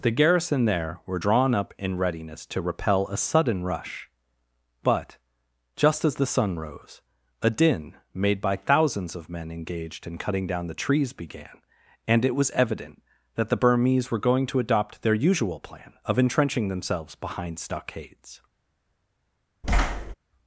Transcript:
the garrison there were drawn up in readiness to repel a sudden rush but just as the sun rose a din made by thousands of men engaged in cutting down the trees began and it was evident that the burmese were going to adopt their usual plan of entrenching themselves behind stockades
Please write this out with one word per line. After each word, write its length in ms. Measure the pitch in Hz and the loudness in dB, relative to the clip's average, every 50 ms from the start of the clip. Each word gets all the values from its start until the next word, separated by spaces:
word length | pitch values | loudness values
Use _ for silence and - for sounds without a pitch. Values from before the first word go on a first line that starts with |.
the 100 | - 123 | 0 0
garrison 540 | 117 131 147 160 180 175 165 - 147 135 120 | 2 4 4 4 4 2 2 0 0 2 2
there 340 | 110 95 85 80 80 85 - _ | 2 2 0 -2 -4 -6 -10 _
were 140 | - 92 | -4 -4
drawn 400 | 87 85 101 107 123 131 131 120 | 0 2 4 4 4 4 4 2
up 180 | 101 98 - - | 0 0 -4 -8
in 220 | - 98 95 92 90 | -6 -4 -4 -2 0
readiness 480 | 92 90 82 82 80 78 78 - - | -2 -2 -2 -4 -10 -12 -12 -14 -14
to 160 | _ - 98 | _ -6 -4
repel 460 | 85 87 85 - - 107 101 95 98 - | -2 -4 -4 -2 0 2 2 2 2 -2
a 100 | 101 - | -4 -6
sudden 460 | - - - 160 165 131 104 92 90 | -4 0 0 2 2 2 -2 -2 -2
rush 400 | 90 85 - - - - - - _ _ _ _ _ _ _ _ _ _ _ _ _ _ _ _ | -4 -4 -4 -6 -12 -14 -14 -16 _ _ _ _ _ _ _ _ _ _ _ _ _ _ _ _
but 340 | 143 113 90 - - - _ _ _ _ _ _ _ _ _ _ _ _ | 0 0 0 -2 -10 -20 _ _ _ _ _ _ _ _ _ _ _ _
just 300 | - - 151 151 - - | 2 2 2 4 2 0
as 100 | 156 135 | 0 2
the 100 | - 139 | 0 -2
sun 320 | - - 131 113 98 90 80 | 0 2 0 0 0 -2 -4
rose 440 | 78 78 71 - - - - - _ _ _ _ _ _ _ _ | -6 -8 -12 -14 -18 -20 -20 -20 _ _ _ _ _ _ _ _
a 80 | - - | -2 -2
din 440 | 110 - 160 165 127 85 76 76 - - _ _ _ | 2 4 2 2 2 0 -4 -10 -16 -20 _ _ _
made 260 | 95 98 101 104 98 | 0 2 2 2 2
by 160 | 104 98 98 | 0 -2 -2
thousands 600 | 98 _ - 139 151 160 143 - 104 92 85 - | -2 _ 2 2 4 2 0 0 -4 -6 -6 -8
of 120 | 87 80 - | -10 -10 -8
men 240 | 87 85 82 80 | -8 -8 -6 -8
engaged 540 | 82 82 82 - 87 85 82 80 - - - | -8 -8 -6 -6 -6 -6 -6 -8 -10 -12 -10
in 100 | 85 85 | -10 -10
cutting 300 | 82 - - 98 98 95 | -6 -4 -2 -2 -2 -2
down 220 | 85 90 87 87 82 | -2 -4 -4 -4 -6
the 60 | 80 | -8
trees 380 | - - - 139 151 143 120 | -6 0 2 2 2 2 -2
began 480 | - - 85 73 - 76 76 - - _ _ _ _ _ _ _ _ _ _ | -4 -10 -12 -12 -12 -16 -16 -18 -20 _ _ _ _ _ _ _ _ _ _
and 180 | - 117 117 117 | 2 4 4 4
it 120 | 131 123 | 2 2
was 160 | 139 139 - | 2 0 0
evident 500 | - 127 127 110 110 80 76 76 - _ _ _ _ _ _ _ _ | 2 0 0 0 0 -6 -6 -14 -16 _ _ _ _ _ _ _ _
that 160 | - 113 - | -4 0 0
the 60 | 120 104 | 0 4
burmese 520 | - 123 123 120 120 127 131 127 123 - | 4 4 4 4 4 2 2 2 0 0
were 100 | 120 104 | -4 0
going 260 | - 123 127 131 135 | 2 2 2 2 0
to 140 | 127 - 131 | 0 0 -2
adopt 420 | 117 110 117 107 104 - - - | 0 2 2 0 0 -2 -8 -2
their 140 | - 113 107 | 0 2 2
usual 440 | 107 127 175 190 - 117 92 82 - | 4 4 2 2 2 0 -2 -4 -6
plan 340 | - - - - - - _ _ _ | -10 -18 -18 -20 -20 -20 _ _ _
of 120 | - 104 120 | 0 2 4
entrenching 500 | 127 123 - - 143 135 - 131 107 98 | 2 4 4 2 2 2 0 -2 -2 -2
themselves 480 | 95 92 - - 98 85 80 - - | -2 -4 -2 -2 -4 -4 -4 -10 -12
behind 440 | _ - 82 - - 90 85 82 - | _ -8 -8 -6 -6 -6 -6 -8 -10
stockades 800 | - - 92 78 - - - 82 73 - - _ _ - - - _ _ _ _ _ _ _ _ _ _ _ _ _ _ _ _ _ _ _ _ _ _ _ _ - - - - - - - - - - - _ _ _ _ _ _ | -8 -8 -8 -8 -8 -10 -12 -12 -14 -14 -20 _ _ -20 -20 -20 _ _ _ _ _ _ _ _ _ _ _ _ _ _ _ _ _ _ _ _ _ _ _ _ 0 4 4 4 4 2 -2 -8 -10 -12 -14 _ _ _ _ _ _